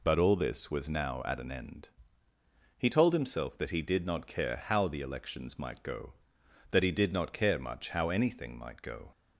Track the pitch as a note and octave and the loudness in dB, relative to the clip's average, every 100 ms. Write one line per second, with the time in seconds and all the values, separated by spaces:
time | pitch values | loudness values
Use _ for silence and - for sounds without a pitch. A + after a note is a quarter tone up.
0 | - D#2+ F2+ G2 C#2 A1+ - D2 D2 D#2 | 4 6 6 6 2 -2 -2 -4 -2 -2
1 | C#2 B1+ A1+ C2+ B1+ C2 D2 - - _ | -2 -4 -4 -4 -6 -8 -10 -14 -18 _
2 | - _ _ _ _ _ _ _ B2 D#3 | -20 _ _ _ _ _ _ _ 2 6
3 | E3+ D#3+ C#3 - C#2 - - E2+ D2+ F#2 | 6 4 0 -2 -4 -4 -2 -2 0 0
4 | F2 E2 - - C2+ A#1+ - G#2+ F#2 D2 | 0 -4 -4 -4 -2 -4 0 0 0 -2
5 | C2+ C2+ - - B1 - B1+ A1+ - A1+ | -6 -8 -8 -10 -10 -8 -10 -8 -8 -8
6 | - - _ _ _ - - F#2+ F#2 E2+ | -10 -18 _ _ _ -20 2 4 4 4
7 | G2+ F2+ E2 - G#2 D#2 B1 A#1+ - E2+ | 2 2 -2 2 2 2 -2 -8 -4 0
8 | E2 F#2 B2 - A#1+ A#1+ A#1 A1+ A#1+ A1+ | 0 2 -2 -4 -12 -10 -12 -12 -10 -10
9 | - _ _ | -14 _ _